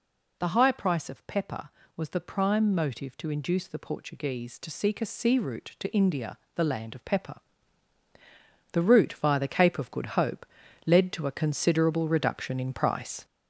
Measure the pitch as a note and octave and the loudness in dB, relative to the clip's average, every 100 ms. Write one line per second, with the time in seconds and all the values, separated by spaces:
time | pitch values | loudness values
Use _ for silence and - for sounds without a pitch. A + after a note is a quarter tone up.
0 | _ _ _ _ F3 G3+ C4+ - F#3+ E3+ | _ _ _ _ -2 4 4 2 0 -2
1 | - C#3 - G3+ - - - _ _ - | -4 -14 -4 -4 -4 -10 -10 _ _ -8
2 | D#3+ F3+ - - G3 G#3+ G#3+ F#3 D3+ - | -4 -4 -4 -2 0 2 2 2 0 -4
3 | C3+ - D#3 D3 C#3+ F#3 - D3+ - D3+ | -10 -8 -4 -4 0 -2 -2 -12 -8 -8
4 | - C#3+ C#3+ B2+ A#2+ - - - G#3+ G#3+ | -8 -6 -4 -4 -8 -12 -14 -2 -2 -2
5 | A3+ - A#3 B3+ D#3 A#2 - - - G#3+ | -8 -2 2 2 0 -6 -10 -8 -2 2
6 | G3 D3 A2 - _ - D#3+ A#2 A2+ - | 2 0 -6 -12 _ -2 0 -2 -6 -12
7 | - G3 - - _ _ _ _ _ _ | -2 -2 -2 -16 _ _ _ _ _ _
8 | _ _ - - _ _ _ E3+ F3 A#3 | _ _ -20 -20 _ _ _ 0 6 6
9 | D#3 - D3+ C#3 C3+ - F3+ - B2 C3 | 6 0 2 2 0 4 4 2 -6 -6
10 | G#2+ - C3+ - - - - - - F3 | -2 0 0 -4 -16 -20 -20 -8 4 4
11 | F#3 - C#3+ - D#3 C#3+ - D#3 D#3+ D#3+ | 4 -4 -6 -2 -2 0 2 4 2 2
12 | D#3+ D#3+ C3+ - - C3 B2+ - C#3 - | 0 2 0 -4 -6 -4 -4 0 0 0
13 | A#2 - - _ | -8 -14 -16 _